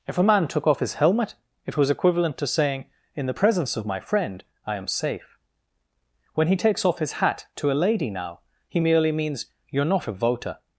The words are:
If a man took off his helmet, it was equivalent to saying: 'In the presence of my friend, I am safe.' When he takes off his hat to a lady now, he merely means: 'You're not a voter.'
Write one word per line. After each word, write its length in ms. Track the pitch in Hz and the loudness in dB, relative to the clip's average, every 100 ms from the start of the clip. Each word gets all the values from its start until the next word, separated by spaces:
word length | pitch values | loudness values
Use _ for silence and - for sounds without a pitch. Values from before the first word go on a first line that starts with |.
| - | -4
If 100 | 175 | 0
a 60 | |
man 240 | 202 208 156 | 4 4 2
took 180 | 156 | 0
off 160 | 156 139 | 2 2
his 140 | 120 | -2
helmet, 420 | - 156 220 226 - _ _ - | 2 2 2 -2 -8 _ _ -6
it 100 | - | 0
was 140 | 139 | 2
equivalent 480 | 143 180 170 165 - | 4 2 2 -2 -2
to 100 | 139 | -4
saying: 380 | - 147 135 - _ _ - | 0 0 -2 -10 _ _ -4
'In 100 | 131 | -4
the 80 | |
presence 460 | 131 214 190 139 - | 2 2 2 -2 -4
of 80 | |
my 140 | 202 190 | -4 -6
friend, 440 | - 208 143 92 - _ | -2 -2 -2 -8 -16 _
I 100 | - | -6
am 120 | 101 - | -6 -4
safe.' 500 | - 151 101 - _ _ _ _ _ _ _ _ _ _ | -4 -4 -6 -10 _ _ _ _ _ _ _ _ _ _
When 140 | - 160 | -2 0
he 60 | |
takes 300 | 185 220 - | 2 2 2
off 140 | 190 - | 0 0
his 140 | 151 | -4
hat 340 | - 170 - - | 0 -2 -2 -12
to 160 | - 143 | -4 -2
a 20 | |
lady 380 | 139 185 220 117 | 0 0 0 -2
now, 300 | 95 87 87 _ _ _ | -4 -8 -12 _ _ _
he 100 | 170 | -2
merely 340 | 165 165 160 | 2 4 2
means: 340 | 156 156 139 - _ _ | 0 -4 -6 -10 _ _
'You're 160 | 135 | -2
not 220 | 143 185 - | 0 0 -2
a 40 | |
voter.' 460 | 95 117 123 98 - _ | 0 0 0 -4 -10 _